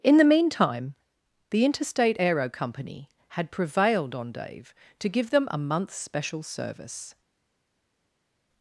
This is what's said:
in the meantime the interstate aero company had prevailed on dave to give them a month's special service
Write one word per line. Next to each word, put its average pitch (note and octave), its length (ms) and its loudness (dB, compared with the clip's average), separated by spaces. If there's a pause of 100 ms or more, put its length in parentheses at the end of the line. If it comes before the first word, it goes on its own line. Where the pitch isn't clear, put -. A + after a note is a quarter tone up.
in D4 140 8
the D#4 80 10
meantime F3 680 2 (560)
the G#3+ 120 2
interstate B3 540 0
aero D#3+ 320 0
company C3+ 600 -8 (200)
had E3+ 220 -6
prevailed F3+ 640 0
on A#2+ 160 -8
dave - 420 -14 (260)
to G#3+ 100 -4
give A#3 220 -2
them C#4 200 2
a - 60 -4
month's D3+ 400 -4
special - 440 -8
service - 720 -12 (1500)